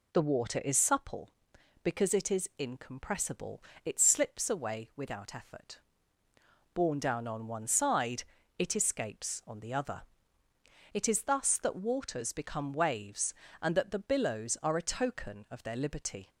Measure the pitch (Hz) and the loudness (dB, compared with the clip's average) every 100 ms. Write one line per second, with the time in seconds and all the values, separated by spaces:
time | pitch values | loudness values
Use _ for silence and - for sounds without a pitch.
0 | _ 180 147 135 113 - - 139 - 277 | _ 2 4 2 2 -2 2 2 4 2
1 | - - - _ _ - _ _ 170 - | 0 -10 -12 _ _ -20 _ _ -2 2
2 | 190 196 - 190 - - 131 127 - 131 | 4 4 2 0 0 -4 -6 -6 -12 -12
3 | - 196 - 127 107 104 - - - - | -6 -4 -4 -4 -8 -10 -16 -8 -6 4
4 | - - 294 - - 202 113 110 113 - | 6 6 2 0 -2 0 -2 -4 -8 -8
5 | 135 104 101 127 - - - - _ _ | -6 -6 -6 -12 -12 -18 -16 -20 _ _
6 | _ _ _ _ _ _ _ - 170 143 | _ _ _ _ _ _ _ 2 2 4
7 | 143 117 117 110 110 113 110 - 285 196 | 2 0 -2 -4 -4 -6 2 4 4 4
8 | 120 123 - _ _ - 180 214 - - | 2 -4 -8 _ _ -4 -2 2 0 0
9 | 110 - - - - 107 110 135 143 85 | -6 -6 -8 -8 -8 -10 -4 -4 -2 -8
10 | - _ _ _ _ _ _ - - 208 | -12 _ _ _ _ _ _ -20 -8 -2
11 | - 220 - 277 - - - - 208 262 | 0 0 2 2 2 2 0 0 -2 -2
12 | - - 117 - - 151 139 139 165 113 | -2 -6 -4 -6 -4 -4 -2 2 2 2
13 | 101 98 - - - - 165 175 - 202 | -6 -4 -4 -4 -20 -4 2 2 2 -4
14 | - 277 185 110 113 - 156 160 - - | 0 2 2 0 -4 -2 0 0 -2 0
15 | 254 - - 104 107 123 113 120 143 156 | -2 -2 -8 -10 -12 -10 -6 -2 -2 -2
16 | - 101 92 _ | -8 -8 -12 _